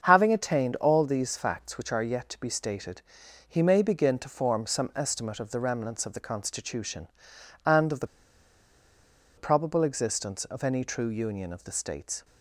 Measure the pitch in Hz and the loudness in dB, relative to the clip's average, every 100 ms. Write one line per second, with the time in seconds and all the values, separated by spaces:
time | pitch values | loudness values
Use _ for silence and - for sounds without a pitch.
0 | - 185 214 220 - 151 127 - 147 156 | 10 8 10 2 2 0 2 2 4 4
1 | 143 135 127 - 107 87 - - - 113 | 4 0 -2 -4 -4 -4 -10 -12 -4 -4
2 | 117 123 - - 123 - 110 101 - 90 | -2 -4 -6 -10 -6 -6 -6 -6 -8 -12
3 | _ - - - _ 165 170 190 208 185 | _ -20 -20 -20 _ 2 4 4 4 2
4 | 143 127 - - 127 110 113 - 131 139 | 2 2 -6 -2 0 0 -2 -2 -2 -4
5 | 143 - 113 104 104 123 123 120 110 113 | -4 -4 -6 -8 -6 -4 -2 -4 -6 -6
6 | 107 - - 110 - - - 123 101 82 | -8 -8 -8 -6 -6 -8 -8 -8 -8 -10
7 | 82 _ - - - - 156 156 156 139 | -14 _ -20 -20 -20 -6 2 4 2 -4
8 | - _ _ _ _ _ _ _ _ _ | -8 _ _ _ _ _ _ _ _ _
9 | _ _ _ _ - 151 160 170 156 - | _ _ _ _ 2 2 4 0 0 0
10 | 113 - 104 98 - 127 135 131 127 - | -4 -2 -6 -8 -10 -4 -2 -2 -4 -4
11 | 117 110 110 101 90 87 - - - 71 | -4 -2 -4 -4 -8 -10 -8 -8 -6 -8
12 | - - _ _ | -8 -12 _ _